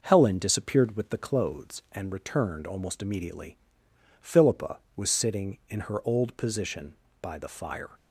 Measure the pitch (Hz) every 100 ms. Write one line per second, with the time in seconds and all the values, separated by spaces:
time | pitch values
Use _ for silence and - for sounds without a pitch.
0 | - 190 120 92 98 - - 139 120 107
1 | - 113 - 135 85 76 - - _ -
2 | 98 95 - 151 107 78 80 95 92 -
3 | 101 101 85 82 78 - _ _ _ _
4 | _ _ - 170 151 - - - _ -
5 | 101 - 113 101 98 95 _ 107 - 104
6 | - 120 120 - 117 107 92 - 73 -
7 | _ _ - 76 - - 78 64 - -
8 | _